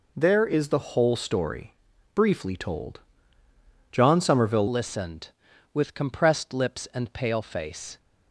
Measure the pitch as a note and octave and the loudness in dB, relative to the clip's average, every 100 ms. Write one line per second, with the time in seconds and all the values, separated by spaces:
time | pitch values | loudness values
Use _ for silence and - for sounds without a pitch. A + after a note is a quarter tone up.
0 | _ - E3 G#3 A3 D#3 D3 D3 - - | _ 0 4 4 2 0 0 -2 0 2
1 | A#2+ A#2+ - G2+ D#2 A#1 - _ _ _ | 2 2 -2 -2 -2 -6 -12 _ _ _
2 | _ - G#3+ F3+ F#2+ F2+ - D#2+ - - | _ 2 2 2 -4 -8 -6 -6 -8 -14
3 | _ _ _ _ _ _ _ _ _ - | _ _ _ _ _ _ _ _ _ 4
4 | B2+ E3+ E3+ C3+ G#2+ A2 G#2 B2 A2+ A2 | 6 6 4 2 4 2 0 -2 -4 -8
5 | F2+ D#2+ - _ _ _ _ D3 C#3+ - | -8 -10 -18 _ _ _ _ -4 -4 -4
6 | C#3+ - D#3+ D3+ - C3 B2+ - - B2+ | -6 2 2 2 -4 -4 -4 -4 -10 -6
7 | A#2+ - A#2 A2+ - F2+ D#2 - - - | -8 -4 -4 -4 -4 -8 -8 -10 -16 -18
8 | _ _ _ | _ _ _